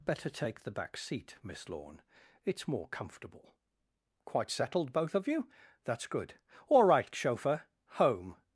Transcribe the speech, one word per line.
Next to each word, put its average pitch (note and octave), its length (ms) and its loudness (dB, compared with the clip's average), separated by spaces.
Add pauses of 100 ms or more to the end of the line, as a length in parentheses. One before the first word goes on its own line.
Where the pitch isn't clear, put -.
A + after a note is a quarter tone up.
"Better D#3+ 260 -2
take A#2 320 -4
the A#2 100 -8
back G2 260 -8
seat, - 460 -8
Miss - 260 -12
Lorne; D2+ 320 -12 (420)
it's - 240 -4
more A#2 200 -4
comfortable. - 680 -12 (720)
Quite A#2 240 -2
settled, C3 420 -2
both D#3+ 240 -2
of F#3+ 120 0
you? D4 220 -2 (340)
That's - 240 -4
good. G2+ 280 -6 (320)
All C4 160 8
right, D#3 300 6
chauffeur C#3 500 0 (320)
Home!" F#2 420 2 (180)